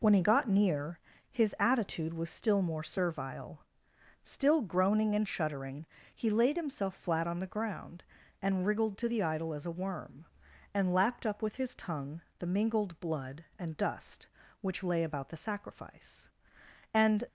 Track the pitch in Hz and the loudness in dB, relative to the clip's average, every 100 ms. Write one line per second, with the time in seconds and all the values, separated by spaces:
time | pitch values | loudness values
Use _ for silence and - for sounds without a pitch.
0 | 214 202 180 247 240 190 202 143 147 170 | 6 6 6 4 4 4 4 2 -4 -8
1 | - - _ - 214 - 214 254 196 - | -18 -20 _ 0 0 2 0 2 -2 -4
2 | 160 165 165 - 220 202 175 156 156 - | -4 -2 -6 -2 2 2 2 -2 -4 -2
3 | 180 156 135 139 123 151 _ _ _ _ | -2 -2 -6 -6 -10 -14 _ _ _ _
4 | - _ - - 277 320 196 180 190 214 | -20 _ -16 2 4 4 2 2 4 4
5 | 214 208 214 - 156 143 135 139 156 - | 2 2 0 0 -2 -2 -8 -8 -12 -18
6 | - - 226 214 247 294 311 - 196 - | -20 -4 0 4 4 2 -4 -2 -4 -2
7 | - 160 165 175 185 208 220 156 - 170 | 0 0 0 -4 -4 -4 -4 -6 -10 -16
8 | - - - _ 196 190 185 208 220 202 | -18 -20 -20 _ 0 2 2 2 0 0
9 | 233 233 170 156 165 147 165 165 190 170 | -2 0 0 0 -2 -4 -4 -4 -4 -4
10 | - 147 - _ - - - 202 185 180 | -8 -16 -20 _ -20 -20 -4 0 2 4
11 | 214 - 220 208 220 - 262 - - 151 | 4 2 -4 -2 -4 -2 -6 -4 -4 -4
12 | 139 160 _ _ 175 190 220 220 202 170 | -4 -10 _ _ -2 0 2 0 -2 -6
13 | 170 156 131 143 - - 170 156 175 - | -2 -2 -4 -12 -16 -8 -6 0 -2 -2
14 | - - - _ - _ 190 - 185 170 | -12 -14 -16 _ -20 _ -6 -2 0 0
15 | 160 143 135 160 - 208 - - - - | 0 -2 -6 -8 -6 -6 -8 -14 -18 -16
16 | - - - _ _ - - - _ 220 | -16 -16 -18 _ _ -20 -20 -20 _ 4
17 | 220 214 - | 4 4 0